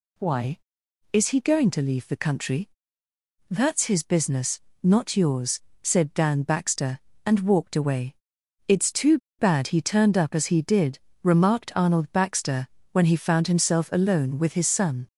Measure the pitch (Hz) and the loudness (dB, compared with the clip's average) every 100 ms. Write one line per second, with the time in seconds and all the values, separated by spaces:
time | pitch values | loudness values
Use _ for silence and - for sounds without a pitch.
0 | _ _ 185 131 127 165 _ _ _ _ | _ _ -2 -2 -4 -8 _ _ _ _
1 | _ 214 - 269 - 311 233 151 139 131 | _ -2 0 -2 0 2 2 0 -2 -4
2 | - - 156 135 - 131 202 _ _ _ | -6 -6 -4 -4 -4 -4 -6 _ _ _
3 | _ _ _ _ _ 185 285 - - 185 | _ _ _ _ _ -2 -2 -2 -2 -2
4 | - 170 147 135 127 - - _ 180 214 | 0 -2 0 -4 -4 -8 -14 _ 2 2
5 | - 208 165 131 123 - - - - 185 | 0 0 0 0 -4 -8 -10 -12 -2 0
6 | 151 - 156 143 139 160 - - 131 131 | 0 0 0 0 -2 -4 -4 -4 -4 -6
7 | - - - 214 190 190 - 156 143 131 | -14 -10 0 0 2 0 0 -4 -2 -4
8 | 127 _ _ _ _ _ - 196 - - | -6 _ _ _ _ _ -2 0 0 0
9 | 277 311 _ _ 214 147 127 165 - 214 | 2 2 _ _ 0 2 0 -2 0 2
10 | 214 190 151 160 - 165 156 214 143 131 | 4 2 0 -2 0 -2 2 0 0 -4
11 | _ _ 180 170 190 233 - - 175 170 | _ _ 2 4 4 2 -2 -2 2 0
12 | 151 190 190 - - 131 131 - _ 185 | 0 -2 -2 -4 -4 -4 -6 -16 _ 0
13 | 165 165 - 165 165 175 - 170 160 180 | 2 2 2 0 2 0 2 0 0 -2
14 | 190 175 131 135 160 180 160 - 180 127 | 0 0 -2 -2 -2 -2 -2 -2 -2 -4
15 | 127 | -8